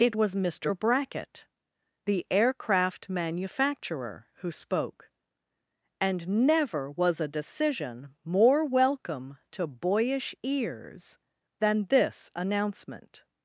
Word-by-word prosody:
It 240 -2 +5
was 215 -3 +2
Mister 190 +1 -1
Brackett, 245 +7 -1 0.6
the 200 -3 0
aircraft 195 -5 +2
manufacturer, 175 - -2
who 180 - -6
spoke, 165 - -4 0.9
and 190 +5 +1
never 265 - +2
was 175 +2 +1
a 160 - 0
decision 150 - -3
more 235 - +5
welcome 255 - 0
to 180 -4 -3
boyish 210 - -1
ears 270 -2 -5 0.4
than 215 -2 +2
this 270 - +3
announcement. 205 +3 -4
195 Hz, 100 wpm, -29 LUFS, 170-250 Hz, 0.9 s, It